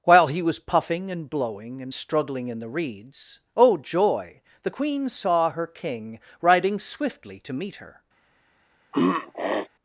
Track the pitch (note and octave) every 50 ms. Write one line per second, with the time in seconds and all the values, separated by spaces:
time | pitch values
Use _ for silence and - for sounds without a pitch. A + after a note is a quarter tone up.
0 | _ F3 F3 F3+ E3 C3 D3 F3+ E3+ E3 D3 - _ - - D#3+ - - E3+ F3
1 | F#3+ F#3+ F3+ E3+ D#3+ C3 D#3 D3 C3 A#2 G#2+ G2 A2 A#2 B2+ C3 C3 C3 C3 -
2 | - - D#3+ D3+ D3 C3+ C3+ B2+ B2 B2 A#2 A2+ A2+ A2+ B2 E3+ E3+ C3+ G#2+ G2
3 | G#2+ C3+ - - - - - - _ _ _ - A#3+ B3+ G3+ D#3 A#2+ - - F3
4 | G#3 G3+ C#3 G#2 F#2 F2 - _ _ _ _ _ - F#3+ F#3 - C#4 D4+ C#4+ C#4
5 | C#4 B3+ - - - F#3+ E3+ E3 E3 D#3+ C#3+ E3 E3+ D#3+ _ - - D#3+ B2 A2+
6 | G#2+ A2 A2+ A2 _ - - _ - E3+ F3+ F3+ F3+ G3 G#3 G3 - - - -
7 | D4 C4 - - - G2+ F#2+ G2 _ - B2+ C3+ F#3 G3+ - - G2 D#2+ - _
8 | _ _ _ _ _ _ _ _ _ _ _ _ _ _ _ _ _ _ - -
9 | E3+ F#3 F3 D#3 - - _ - F2 G2 G#2+ A#2+ - - _ _